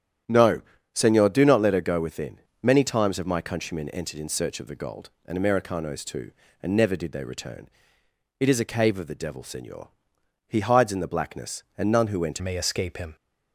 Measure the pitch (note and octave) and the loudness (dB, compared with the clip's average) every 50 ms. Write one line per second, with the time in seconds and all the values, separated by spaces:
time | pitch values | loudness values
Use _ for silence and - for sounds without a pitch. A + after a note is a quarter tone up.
0 | _ _ _ _ _ - A2+ A#2+ A#2 G#2+ E2+ C2 _ _ _ _ _ _ _ - | _ _ _ _ _ 2 6 6 6 6 4 0 _ _ _ _ _ _ _ 2
1 | - A2+ A2 A2 G#2 G2+ F#2+ C3+ C#3+ C#3+ C3+ G#2+ G#2+ G#2 F#2+ F#2 E2 F#2 F2 E2+ | 4 6 6 6 6 6 6 6 6 6 6 6 4 2 2 2 0 0 -2 -2
2 | E2 D#2+ - - D#2 A#1+ G1+ _ _ _ _ _ - A#2+ C3 C#3+ C3 - - A2+ | -2 -4 -6 -8 -10 -10 -10 _ _ _ _ _ 0 4 4 4 2 2 0 0
3 | G#2+ G2+ F#2 G2+ E2+ F2+ F2+ E2+ - - F#2 E2 - - F2 D#2+ D2+ C#2+ - F2+ | 0 0 -2 -4 -4 -4 -4 -4 -4 -6 -8 -8 -8 -8 -8 -8 -8 -8 -8 -8
4 | E2 - - D2+ D#2 D#2 - - F2 C#2 - - - - D2 B1 D2 B1+ G#1 G1+ | -10 -10 -10 -10 -8 -6 -4 -4 -4 -4 -4 -8 -14 -14 -12 -12 -10 -12 -12 -12
5 | - - _ _ _ - F2 F2+ F#2+ G#2 G2+ F#2+ - - F#2 E2 D#2+ D2+ C#2 C2 | -16 -20 _ _ _ -8 -4 0 0 2 2 0 -2 -4 -6 -6 -6 -6 -8 -10
6 | - - - C#2+ A1+ G1+ _ _ _ _ _ _ - E2+ G2 G#2+ A2+ F#2 F#2+ D#2+ | -12 -10 -10 -10 -10 -12 _ _ _ _ _ _ -4 0 2 2 2 2 0 -4
7 | F2 D#2 - C#2+ C2+ B1+ B1+ - - C2 A#1+ - - _ _ _ _ _ _ _ | -6 -8 -6 -8 -10 -8 -10 -12 -12 -14 -14 -16 -18 _ _ _ _ _ _ _
8 | _ _ _ _ _ _ _ _ C3+ C3 C3+ A#2 A2 - - A#2 A2+ A2 G2 F#2+ | _ _ _ _ _ _ _ _ 2 2 2 2 0 -4 0 2 2 2 2 0
9 | E2+ D2 D2+ - D#2+ D2+ C2+ C2 A#1+ - - C2 B1 A1 G1+ G1+ G1+ - _ _ | -8 -10 -8 -8 -8 -10 -10 -12 -14 -12 -12 -12 -12 -12 -14 -16 -16 -18 _ _
10 | _ _ _ _ _ _ _ _ _ _ - A2 F#2+ A2+ B2 B2+ B2 G2+ G2+ F#2+ | _ _ _ _ _ _ _ _ _ _ -4 -2 2 6 6 6 6 4 0 -4
11 | F2 C#2 E2+ E2 D2+ - - - A#1 - - - _ _ _ - G2 G#2 A2+ A#2 | -4 -2 -2 -4 -4 -4 -8 -14 -12 -10 -12 -14 _ _ _ -4 0 2 4 2
12 | A#2 G#2 G#2 F2+ E2+ D#2 C#2 - F#2 F#2+ F#2 F2+ F2 - - - F#2+ F2 _ - | 2 2 0 -2 -4 -4 -4 -6 -6 -6 -4 -4 -4 -4 -4 -4 -6 -6 _ -10
13 | F2 D#2+ D#2 _ _ _ _ _ _ _ | -12 -12 -14 _ _ _ _ _ _ _